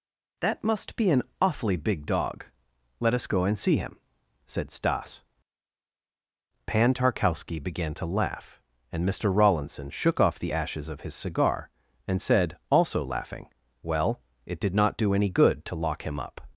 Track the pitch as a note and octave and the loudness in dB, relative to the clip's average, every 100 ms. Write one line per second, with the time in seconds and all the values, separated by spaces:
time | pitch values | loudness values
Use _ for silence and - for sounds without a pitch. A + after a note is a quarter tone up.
0 | _ _ _ _ F3+ B3 G#3+ G#3+ - - | _ _ _ _ -4 -2 -2 -2 -4 0
1 | G#3 C3 - _ F#3 - A2 F2 D#2 E2+ | 4 4 2 _ 0 0 -2 0 0 -2
2 | D2 F#2 B1+ - - _ _ _ _ _ | 0 -2 -2 -6 -16 _ _ _ _ _
3 | A#2 A#2+ - F#2+ F#2 G#2 - B2+ B1+ - | 0 0 0 2 2 2 2 2 -2 -12
4 | _ _ _ _ - - C#2+ - F#2 C#2+ | _ _ _ _ -6 -6 -4 -2 -2 -2
5 | - - _ _ _ _ _ _ _ _ | -6 -12 _ _ _ _ _ _ _ _
6 | _ _ _ _ _ _ - A2 A#2+ B2 | _ _ _ _ _ _ -2 2 4 4
7 | B2+ - - D#2+ - E2 D2 E2+ D#2+ D2 | 0 2 0 2 -4 -6 -4 -4 -4 -2
8 | E2 G2 F#2+ - - - _ _ _ E2+ | -2 -2 -2 -4 -14 -20 _ _ _ -2
9 | F2+ - G#2 F#2+ G#2 E2 C#2+ - C#2+ - | 0 2 0 4 4 4 -2 -6 -8 -2
10 | E3+ - F#2+ - F2 D#2+ D2+ D#2 D2+ D2+ | -2 2 2 2 -4 -2 -4 -6 -8 -8
11 | D#2 - F#2 E2 B2+ B1 - _ _ _ | -6 -4 -4 0 0 -2 -8 _ _ _
12 | - F#2 - G2 F2 - _ D3+ E3+ E2 | -4 -2 2 2 2 -4 _ 2 2 -2
13 | C2+ A#1+ - A1 G1+ _ _ _ E2 D#2 | -2 -6 -6 -14 -14 _ _ _ -4 0
14 | E2 A#2+ _ _ - F2 G2+ G2 G#2 - | 0 -2 _ _ -10 -2 0 4 2 2
15 | G#2+ G2 G2+ F#2 C3 C#2+ - D#2+ D#2+ D2+ | 2 2 2 4 4 2 -6 -4 -2 -2
16 | D#2+ D2 A1+ - - | -6 -6 -8 -12 -18